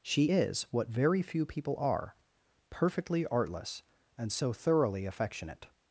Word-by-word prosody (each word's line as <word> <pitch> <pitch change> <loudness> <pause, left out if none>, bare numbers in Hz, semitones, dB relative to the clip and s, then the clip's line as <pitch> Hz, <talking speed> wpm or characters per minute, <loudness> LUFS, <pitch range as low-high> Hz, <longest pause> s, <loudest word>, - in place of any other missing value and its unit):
She 145 0 +3
is, 175 +3 +3
what 120 -1 0
very 150 +11 +3
few 160 -2 -2
people 145 -1 -4
are, - - -1 0.5
perfectly 170 -1 0
artless, 120 -1 -2 0.3
and 115 -2 -5
so 125 +2 0
thoroughly 120 - +2
affectionate." 95 0 -6
145 Hz, 130 wpm, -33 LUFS, 120-165 Hz, 0.5 s, She